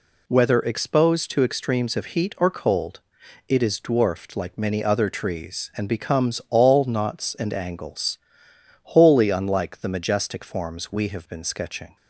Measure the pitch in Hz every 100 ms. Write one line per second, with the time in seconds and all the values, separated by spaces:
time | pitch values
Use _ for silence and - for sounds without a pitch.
0 | _ _ _ 127 123 120 123 113 - 151
1 | 165 165 - - 127 - - 127 120 117
2 | - 170 190 - 185 - - 95 82 -
3 | _ _ - - _ 131 117 - - 120
4 | 107 82 - 107 90 - 107 107 104 104
5 | 104 - 101 85 82 - - - 101 117
6 | - 139 123 113 - 113 127 139 127 113
7 | 107 - - - 107 104 90 85 76 -
8 | - - _ _ _ _ _ _ - 165
9 | 165 139 107 95 98 95 90 - 95 92
10 | 85 101 - - - 98 85 82 - 104
11 | 104 90 - 82 82 - 87 - 82 _